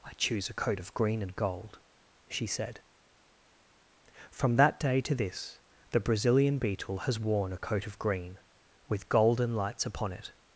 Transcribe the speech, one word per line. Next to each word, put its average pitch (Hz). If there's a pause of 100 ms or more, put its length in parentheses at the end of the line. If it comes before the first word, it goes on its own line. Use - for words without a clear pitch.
"I -
choose -
a -
coat 104
of 92
green 110
and 92
gold," 95 (480)
she -
said. - (1500)
From 123
that 139
day 131
to 143
this - (320)
the 120
Brazilian 123
beetle 98
has 113
worn 104
a 90
coat 101
of 101
green 92 (480)
with -
golden 117
lights 104
upon 110
it. - (220)